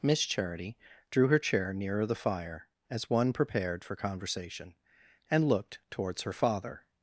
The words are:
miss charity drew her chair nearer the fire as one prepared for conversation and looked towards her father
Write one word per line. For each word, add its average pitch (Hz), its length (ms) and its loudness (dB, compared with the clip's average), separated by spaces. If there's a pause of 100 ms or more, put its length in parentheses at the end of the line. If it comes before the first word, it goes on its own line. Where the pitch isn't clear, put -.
miss 147 180 4
charity 90 560 -4 (340)
drew 131 160 6
her 151 120 6
chair 95 340 0
nearer 98 320 0
the 113 100 0
fire 85 540 -4 (200)
as 120 220 -6
one 123 220 4
prepared 92 500 0
for - 140 -8
conversation 92 760 -8 (540)
and 156 200 4
looked 104 300 2 (120)
towards 92 320 -4
her 92 100 -4
father 104 520 -2 (180)